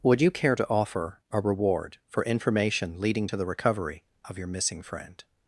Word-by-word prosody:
Would 125 -1 +6
you 170 +4 +6
care 145 -6 +3
to - - 0
offer 105 -6 -1
a 105 - +1
reward 100 -1 0
for - - -2
information 105 -6 +1
leading 105 +1 0
to 100 - -5
the 95 -2 -2
recovery 95 +1 -1 0.2
of 95 - -11
your 90 - -8
missing 90 +1 -1
friend?" - - -12
105 Hz, 185 wpm, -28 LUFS, 95-115 Hz, 0.2 s, Would